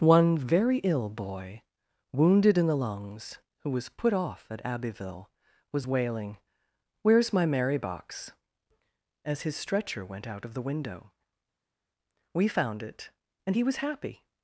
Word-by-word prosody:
One 165 +1 +8
very 180 - +3
ill 150 - 0
boy, 95 -1 -9 0.5
wounded 190 +8 +6
in 175 - +5
the 155 -3 +2
lungs, 105 -3 -6 0.2
who 145 - -5
was 125 -2 -3
put 235 -2 +1
off 185 -4 -3
at 110 - -10
Abbeville, 105 -7 -7 0.4
was 145 -3 -3
wailing, 120 -5 -2 0.7
"Where's 230 +1 +6
my 180 -3 +4
Mary 135 -2 +1
Box?" 90 -9 -8 0.9
as 150 -1 -3
his 155 -2 -4
stretcher 195 - -3
went 95 +2 -11
out 105 -1 -9
of 115 - -11
the 130 - -5
window. 135 - -6 1.2
We 190 +6 +3
found 110 - -1
it, - - -12 0.4
and 190 - +1
he 235 +4 +2
was 270 +2 0
happy. 295 -1 -6
135 Hz, 145 wpm, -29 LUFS, 110-180 Hz, 1.2 s, One